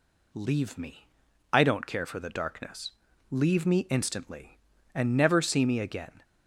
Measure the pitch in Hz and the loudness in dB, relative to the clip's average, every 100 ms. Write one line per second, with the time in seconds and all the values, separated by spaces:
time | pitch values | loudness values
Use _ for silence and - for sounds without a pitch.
0 | _ _ _ 107 104 147 131 - 123 - | _ _ _ -8 -2 -2 -2 -8 -12 -14
1 | _ _ _ _ _ 127 147 104 - 107 | _ _ _ _ _ 4 6 2 -4 -6
2 | 87 95 85 92 82 - - - - _ | -6 -8 -8 -6 -6 -8 -16 -14 -16 _
3 | _ _ _ 131 151 180 175 180 180 131 | _ _ _ 0 2 2 2 0 2 -2
4 | - 101 - 80 - _ _ _ _ - | -2 -6 -10 -16 -18 _ _ _ _ -2
5 | 123 127 156 170 156 143 127 120 101 95 | 0 4 4 4 2 2 2 0 -4 -8
6 | 82 - _ _ | -12 -18 _ _